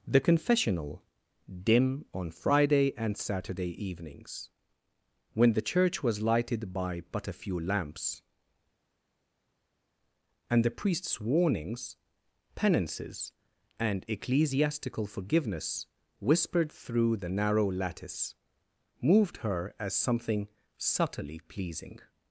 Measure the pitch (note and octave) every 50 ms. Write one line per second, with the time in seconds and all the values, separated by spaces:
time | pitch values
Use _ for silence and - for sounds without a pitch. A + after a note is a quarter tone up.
0 | _ - A#2 C#3 - - E3+ D#3+ - - A#3+ A3+ - A2+ F#2 E2 D2+ D2 D#2 -
1 | _ _ _ _ _ _ _ _ _ - F#2+ F2+ F#2+ A2 A2 A#2+ C3 C3 C3 C#3+
2 | D#3 _ - F#2+ F2+ E2+ - - - - C#3+ D3 D3 C#3+ D3 C#3 C#3 C#3 - -
3 | A2 G#2+ G#2 - - - G#2 F#2+ - - F#2 F#2 F2+ F2 E2+ - G2+ F#2+ F#2 E2+
4 | F2+ D2+ C#2+ - - - - - - - _ _ _ _ _ _ _ _ _ _
5 | _ _ _ _ _ _ _ G#2+ A#2+ A#2+ G#2+ A2 - - - F3+ F#3 F3+ F3+ -
6 | - A#2+ G#2+ G#2 G#2+ A2 A2+ A#2+ A#2+ - B2 A2 A2 F#2+ F#2 F#2+ F2+ F2+ F2 F2
7 | F2 _ - G#2 - G2+ F2+ - - G#2 F#2 E2+ E2 F2+ G2+ G2+ E2 D2 - -
8 | - - - - _ _ _ _ _ _ _ _ _ _ _ _ _ _ _ _
9 | _ _ _ _ _ _ _ _ _ _ _ _ _ _ _ _ _ _ _ _
10 | _ _ _ _ _ _ _ _ _ _ A#2+ A#2+ A2 A#2 - - - G3+ F3 -
11 | - - - - G#2 A2 C3+ E3+ F3+ D#3 A2 D#2+ D2+ F2 A#2+ - - - - _
12 | _ _ _ _ _ _ _ _ _ _ _ - G#3 G#3 F3 A2+ F2 - - -
13 | F#2 G#2+ G#2 - - - _ _ _ _ _ _ _ _ _ - A2+ A2 G2+ F#2+
14 | - - G#2+ - - - B2+ C#3+ D#3+ C#3+ C3+ C3+ D3 D3 C#3+ - - B2+ - -
15 | G#2+ G2+ - - F#2 G2+ D3+ E3 C#3+ A#2 F2 D2+ - - - - - _ _ _
16 | _ _ _ _ G2 A2+ D#3 F3 - - - F3 E3 D3+ - - - - A#2+ A#2
17 | A#2 A#2 A2+ G2+ F#2 F2 F#2 G2+ G#2 G#2 G#2 G#2+ G#2+ G2 F#2 F#2 F#2 F2+ E2+ -
18 | - - - - - - - _ _ _ _ _ _ _ _ _ _ _ _ _
19 | - C3+ F#3+ A3 G#3+ E3+ - - - G#2+ F#2+ F2 F2 G2+ - - G#2+ F#2+ - -
20 | - C3 A#2+ A#2 - - G#2+ G#2 G#2 - _ _ _ _ _ _ - - - -
21 | E3+ D3+ - - - C#2+ D#2+ D#2+ _ _ - G2+ F#2 F2 D#2+ - - - - -
22 | - _ _ _ _ _